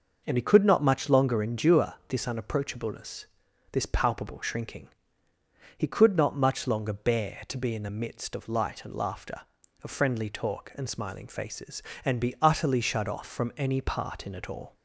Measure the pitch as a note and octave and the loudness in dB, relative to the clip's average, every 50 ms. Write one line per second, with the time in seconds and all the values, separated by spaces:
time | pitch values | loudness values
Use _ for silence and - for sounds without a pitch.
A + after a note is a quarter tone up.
0 | _ _ _ _ _ - C3+ B2 A#2+ - - G#3 G3 G#3 F3 - D3 C#3 C3 - | _ _ _ _ _ 0 0 0 4 8 8 8 10 8 6 6 6 4 4 2
1 | - - C3+ C3 C3+ B2+ A#2+ A2 G#2+ A2+ A#2+ A2+ - D#3+ F3 D3+ G2+ G2+ - - | 4 6 6 6 6 4 2 0 0 -2 -2 2 4 6 6 6 4 2 -4 -16
2 | _ _ - A#2+ - B2+ A#2 A2+ G#2+ - - C#3 C3+ - - A#2+ A#2+ A2 G#2+ A2 | _ _ -4 -2 -2 -4 -4 -6 -6 -2 -2 -2 -2 -2 -8 -6 -6 -6 -6 -8
3 | - - - - - _ _ _ _ _ _ _ _ _ - C3 G#2+ - - - | -12 -14 -14 -14 -16 _ _ _ _ _ _ _ _ _ -4 -4 -2 0 0 2
4 | - A#2+ A2 - G#2+ - - - - - - A#2+ A#2 - - D#2+ C#2 - _ _ | 2 2 0 0 -6 -8 -8 -8 -8 -4 -4 -4 -6 -6 -10 -14 -16 -18 _ _
5 | _ _ _ _ _ _ _ _ _ _ _ _ - - - _ - - - - | _ _ _ _ _ _ _ _ _ _ _ _ -20 -20 -4 _ -4 -2 6 6
6 | G#3+ A3+ F#3+ E3+ D3 - - C#3+ C3 C3 - - - B2+ A2+ A2 G#2+ G#2+ G2+ G2+ | 6 6 8 4 2 2 2 2 2 2 2 0 -2 -2 -2 0 -2 -4 -6 0
7 | _ B2 A#2 A#2 G#2 F#2 F#2+ - - - - C3 B2 A#2+ A2+ G#2+ G#2 G2+ G2+ G#2+ | _ 2 2 2 -2 -4 -8 -12 -12 -8 -6 -4 -4 -4 -4 -4 -6 -6 -4 -4
8 | A#2 - - - - - - G#2 - - A2+ A2+ G#2 D2+ - - - - - A2+ | -6 -6 -8 -10 -12 -10 -10 -10 -6 -2 0 0 0 -2 -4 -10 -12 -10 -4 -4
9 | A2 G2 G2+ - - - - - - _ _ _ _ _ _ _ - - - - | -4 -4 -4 -8 -10 -12 -12 -12 -14 _ _ _ _ _ _ _ -14 -12 -2 -2
10 | C#3+ C3+ B2 A2+ A2 G#2 - - - G#2+ G2+ - - - - - C3+ A#2 - - | 0 0 0 -2 -4 -6 -6 -6 -4 -4 -4 -6 -10 -14 -10 -8 -8 -8 -6 -6
11 | G#2 F#2+ G2 G2+ G#2 - - A2 G#2 G#2+ - - - - - - - - - - | -6 -8 -8 -10 -14 -10 -8 -8 -8 -8 -10 -14 -14 -14 -14 -14 -12 -12 -16 -6
12 | - C#3 B2+ A#2+ B2 B2 - - D#3 D#3 D3+ - - C#3+ C3 B2 A2+ - - A#2+ | -2 -2 0 0 0 -2 0 4 4 4 4 4 0 0 0 0 0 0 -2 -2
13 | G#2 G2+ - - - - - - A#2+ A#2+ - - C#3 C3 C3+ C3+ - - - - | -2 -2 -6 -8 -10 -12 -4 -4 -4 -4 -2 -4 -2 0 -2 0 -2 -2 -4 -2
14 | - - - - - G2+ F#2+ F#2 - - - - - - _ _ | -4 -6 -8 -10 -10 -10 -10 -10 -8 -8 -10 -10 -10 -14 _ _